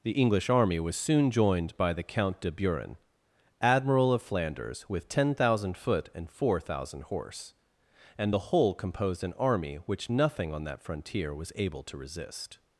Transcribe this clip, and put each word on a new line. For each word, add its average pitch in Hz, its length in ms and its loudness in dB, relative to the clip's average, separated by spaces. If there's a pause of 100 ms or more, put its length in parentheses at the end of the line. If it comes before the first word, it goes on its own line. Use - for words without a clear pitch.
The 117 80 -2
English 110 400 4
army 107 300 4
was 85 160 -2
soon 147 340 2
joined 98 460 2
by 87 160 2
the 82 120 -4
count 98 360 -2
de 87 120 -2
Buren, 78 440 -2 (640)
admiral 131 540 4
of 117 80 0
Flanders, 78 680 -4
with 92 220 -4
ten 143 260 2
thousand 104 400 2
foot 98 380 -2
and 85 160 -10
four 101 320 0
thousand 71 420 -8
horse; - 500 -10 (640)
and 104 160 0
the 101 180 -2
whole 123 240 4
composed 95 500 -4
an 87 100 -6
army 92 420 0
which 95 360 -6
nothing 120 420 0
on 76 140 -6
that 71 160 -10
frontier 78 520 -6
was 76 220 -10
able 85 280 -4
to - 120 -14
resist. 71 640 -12 (200)